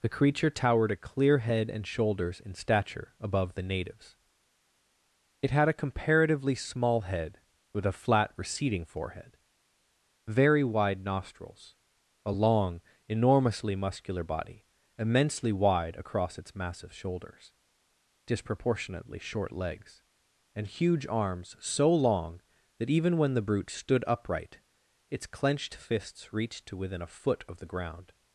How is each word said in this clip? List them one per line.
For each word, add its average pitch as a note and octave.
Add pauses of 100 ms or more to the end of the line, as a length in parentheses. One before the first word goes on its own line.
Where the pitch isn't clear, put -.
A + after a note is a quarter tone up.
The -
creature C#3+
towered A#2
a G2+
clear C#3
head A2
and G#2+
shoulders G2
in F#2+
stature -
above F#2+
the F#2
natives; F#2+ (1300)
it C3
had D3+
a D#3
comparatively D3+
small A#2+
head F2 (320)
with G2+
a G2
flat G#2+
receding G2+
forehead, - (880)
very C#3
wide G#2
nostrils, - (500)
a G#2
long, G2 (280)
enormously A#2
muscular F#2+
body, E2 (340)
immensely A#2+
wide F#2+
across -
its -
massive F2+
shoulders, - (720)
disproportionately G#2
short -
legs, F2 (500)
and G#2+
huge E3+
arms F#2+
so D3
long G2 (380)
that A#2+
even E3
when C#3+
the G#2+
brute G2+
stood -
upright F2 (480)
its -
clenched -
fists -
reached A2+
to G2
within F#2
a E2+
foot -
of F#2
the F2+
ground. F2+ (240)